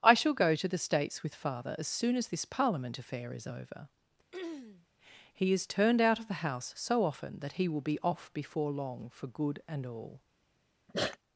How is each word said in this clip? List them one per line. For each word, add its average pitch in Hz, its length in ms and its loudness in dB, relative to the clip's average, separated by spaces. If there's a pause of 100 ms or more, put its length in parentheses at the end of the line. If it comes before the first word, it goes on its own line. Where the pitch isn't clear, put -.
I 233 120 12
shall 302 180 2
go 170 220 6
to 185 120 -2
the 175 120 -2
States - 420 0
with 151 140 -6
father 131 420 -4
as 156 120 -6
soon 240 260 0
as 247 140 -2
this - 160 -4
Parliament 139 540 0
affair 120 340 -8
is 117 160 -8
over. 127 400 -10 (1400)
He 190 200 2
is 190 140 0
turned 226 340 4
out 226 180 4
of 226 80 -12
the 170 180 -4
House 127 320 -4
so 240 280 2
often 139 340 -4
that 143 140 -6
he 185 160 2
will 151 120 0
be 151 200 0
off - 320 -2
before 147 400 -4
long 127 360 -6
for - 200 -10
good 147 400 -2
and 139 180 -4
all. 117 340 -10 (1160)